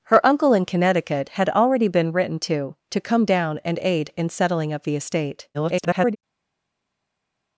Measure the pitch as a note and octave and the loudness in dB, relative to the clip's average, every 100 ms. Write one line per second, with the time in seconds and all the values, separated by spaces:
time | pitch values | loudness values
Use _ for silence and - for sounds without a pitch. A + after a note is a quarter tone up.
0 | _ A3+ B3+ C#4+ D4 G#3 F3+ F3 F3+ F3+ | _ 4 4 4 4 2 2 2 2 2
1 | - D3 C#3 - F#3 G3+ B3 C4 G#3+ F3 | -2 -6 -4 -2 0 2 2 2 2 2
2 | E3 E3+ D3+ D#3+ - D3+ C3+ - _ G3+ | 0 -2 -2 -4 -4 -4 -4 -12 _ -8
3 | - A#3 G3+ F#3 D#3+ D3+ E3+ E3+ F#3 E3+ | 0 0 2 2 0 -4 -6 -2 0 -2
4 | D3+ - E3+ - F3 E3+ D#3 D3 - D3 | -2 -4 -6 -2 -2 0 -2 -4 -4 -6
5 | - F3 D3 - - D3 D#3+ F3+ - F3 | -4 -4 -4 -8 -12 -4 -2 -2 -2 0
6 | F3 - _ _ _ _ _ _ _ _ | 0 -2 _ _ _ _ _ _ _ _
7 | _ _ _ _ _ | _ _ _ _ _